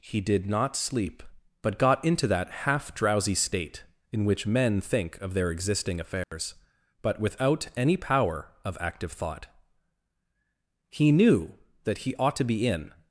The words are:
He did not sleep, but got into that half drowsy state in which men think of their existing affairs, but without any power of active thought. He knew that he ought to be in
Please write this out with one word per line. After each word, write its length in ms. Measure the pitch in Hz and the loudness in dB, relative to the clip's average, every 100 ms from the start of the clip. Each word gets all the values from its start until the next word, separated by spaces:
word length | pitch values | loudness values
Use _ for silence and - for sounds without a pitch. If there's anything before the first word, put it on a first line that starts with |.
He 180 | - 110 | -4 -4
did 280 | 98 101 98 | 2 0 0
not 280 | 104 131 | -2 -2
sleep, 460 | - - 127 95 - - - _ _ | -4 -4 -2 -4 -8 -18 -20 _ _
but 180 | 113 98 | -4 2
got 240 | 131 139 | 2 4
into 220 | 160 170 | 2 2
that 240 | 113 90 90 | 2 0 0
half 440 | - - 143 - | -4 -2 -2 -4
drowsy 400 | - 107 104 101 | -2 2 2 2
state 480 | 92 - 95 78 - - _ _ | 0 0 -2 -6 -12 -20 _ _
in 140 | 110 | -2
which 220 | 104 98 107 | 0 0 2
men 340 | 120 123 101 | 2 4 2
think 400 | - 123 82 - | 0 -2 -2 -8
of 140 | 95 | -4
their 160 | 95 87 | -2 -2
existing 480 | 82 90 101 - 87 | -2 -2 -2 -2 -6
affairs, 560 | - 95 90 80 - - _ _ _ _ | -4 -6 -6 -8 -10 -12 _ _ _ _
but 160 | 110 104 | -4 0
without 500 | 107 - 131 156 - - | -2 0 0 0 -4 0
any 200 | 147 185 | 2 2
power 540 | - 135 101 76 - _ | 2 2 2 -2 -10 _
of 120 | 101 - | -10 -6
active 300 | 85 - 87 | -8 -6 -10
thought. 360 | - 82 76 - - _ _ _ _ _ _ _ _ _ _ _ _ _ | -6 -8 -8 -16 -20 _ _ _ _ _ _ _ _ _ _ _ _ _
He 220 | - 151 | 2 6
knew 460 | 151 226 117 78 - _ _ | 8 8 6 2 -14 _ _
that 160 | - 104 | -4 -4
he 160 | - | -4
ought 200 | - 131 - | 0 -2 0
to 80 | |
be 220 | 123 110 117 | -2 0 0
in 240 | 85 73 - _ | -2 -6 -18 _